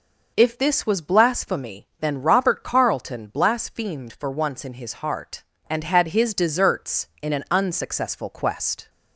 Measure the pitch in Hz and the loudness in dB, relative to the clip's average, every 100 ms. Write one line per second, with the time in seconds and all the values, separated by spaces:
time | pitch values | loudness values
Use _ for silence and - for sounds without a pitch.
0 | _ _ _ - 233 - 277 285 - 190 | _ _ _ 2 2 4 0 0 -2 -4
1 | 156 190 240 240 - 160 123 98 _ _ | 2 4 4 2 -4 -4 -4 -12 _ _
2 | 151 143 139 220 262 208 - 254 247 139 | -2 0 4 4 4 -2 0 2 2 0
3 | - 120 107 139 185 233 - - 220 147 | -4 -10 -6 0 0 0 -6 -6 -6 -6
4 | 120 - 139 139 151 131 135 123 117 - | -8 -8 -6 -2 -4 -4 -10 -10 -12 -6
5 | 156 95 76 - _ _ _ 156 160 180 | -4 -4 -8 -18 _ _ _ -6 2 2
6 | 175 196 233 202 170 151 190 131 - - | 4 2 0 2 0 4 2 2 -6 -8
7 | - _ 151 143 - 185 196 - 135 - | -8 _ -4 -4 0 0 0 -4 -6 -4
8 | 117 - 107 - 127 - - - - _ | -4 -4 -8 -2 -2 -2 -8 -8 -12 _
9 | _ | _